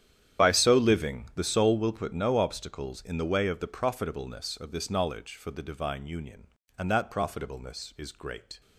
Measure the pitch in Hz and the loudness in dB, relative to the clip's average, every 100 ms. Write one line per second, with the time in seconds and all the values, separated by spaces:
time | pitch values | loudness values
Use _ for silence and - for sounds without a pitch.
0 | _ _ _ - 92 - 123 127 117 101 | _ _ _ 4 6 6 6 8 8 4
1 | 76 65 71 - 85 113 107 113 110 110 | 2 -6 -8 -6 0 4 6 4 0 -2
2 | 98 82 107 127 107 - - - 67 65 | -6 -2 2 2 2 -2 -12 -8 -8 -10
3 | - 85 82 95 101 82 82 - 127 120 | -6 -2 2 2 2 -2 -6 -2 -2 -2
4 | 87 71 65 57 - - 78 82 - 98 | -6 -6 -10 -10 -10 -10 -8 -8 -2 0
5 | 87 57 - - - 73 76 76 73 69 | 0 -2 -12 -12 -10 -10 -10 -6 -4 -4
6 | 71 82 71 - - _ _ - 92 110 | -8 -8 -10 -14 -20 _ _ -6 0 0
7 | 110 104 82 - 69 67 64 - - - | 0 -2 -2 -4 -8 -8 -10 -12 -14 -12
8 | 71 - 69 60 _ - _ | -14 -10 -10 -10 _ -20 _